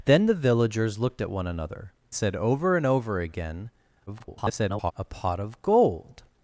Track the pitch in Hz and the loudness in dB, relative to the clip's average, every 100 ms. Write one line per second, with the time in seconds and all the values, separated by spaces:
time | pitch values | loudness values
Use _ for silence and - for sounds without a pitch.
0 | - 151 220 196 135 117 117 110 110 104 | 6 6 6 4 4 4 2 2 -2 0
1 | 123 - 92 95 90 85 80 - 101 _ | -4 -2 -6 -4 -4 -4 -6 -8 -14 _
2 | _ - 104 95 110 139 185 180 143 131 | _ -4 -2 0 0 2 2 2 2 2
3 | 113 95 85 85 80 82 110 _ _ _ | 0 -4 -4 -6 -6 -8 -12 _ _ _
4 | - 107 - - 101 - 104 101 87 - | -16 -16 -16 -6 -6 -2 -4 -2 -4 -6
5 | 95 - 92 87 104 117 - 226 196 82 | -12 -6 -4 -4 -8 -6 2 4 4 0
6 | - - - _ | -12 -20 -20 _